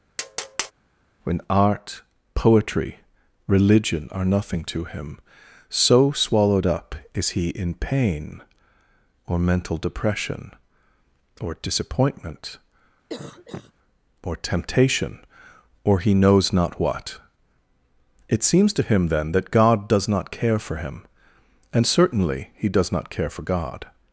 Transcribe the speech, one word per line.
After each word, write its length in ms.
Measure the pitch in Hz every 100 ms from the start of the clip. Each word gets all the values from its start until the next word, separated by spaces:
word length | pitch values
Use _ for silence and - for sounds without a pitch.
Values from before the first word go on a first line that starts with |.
| _ - 494 523 - - - _ _ _ _ _
when 180 | - 85 -
art, 520 | 95 104 101 - - _ _ _
poetry, 640 | - 117 110 - 82 67 - _ _ _ _ -
religion 640 | 98 98 110 110 80 76
are 140 | 95
nothing 380 | 92 98 - 85
to 220 | 80 82
him, 340 | 85 87 73 - _ - - - _
so 420 | - - 127 139
swallowed 540 | 143 - 110 104 98
up 300 | 90 76 - - -
is 160 | - -
he 200 | 101 85
in 240 | - 87
pain, 680 | - 85 135 117 76 76 - - _ _ _ _ _ _ _ -
or 100 | 87
mental 400 | 87 90 - 82
depression, 760 | 87 - 110 101 - - - - _ _ _ _ _ _ _ _
or 140 | 82
disappointment, 1000 | 82 - - - - 139 - 85 - - - _ _ _ _ _ - - - - - _ _ _ _ _ _
or 120 | -
temptation, 880 | 85 - 87 - - 131 - 65 - _ - - - _ _
or 160 | - 95
he 160 | 92
knows 380 | 98 95 101 92
not 260 | 92 82 -
what? 400 | 78 - - - _ _ _ _ _ _ _ _ _ _ -
It 140 | 110
seems 300 | - 175 208
to 100 | -
him 240 | - 104 85
then 240 | 78 78
that 180 | 92 -
God 380 | 113 110 113 104
does 180 | 104 104
not 240 | 98 -
care 280 | - 117 110
for 180 | - 78
him, 280 | 73 - - _ _ _ _ _ _
and 120 | 120
certainly 680 | 117 - 180 107 87 67 -
he 140 | _ 107
does 220 | 95 87
not 180 | 85 -
care 200 | - 78
for 140 | -
God. 440 | 78 90 69 - - _ _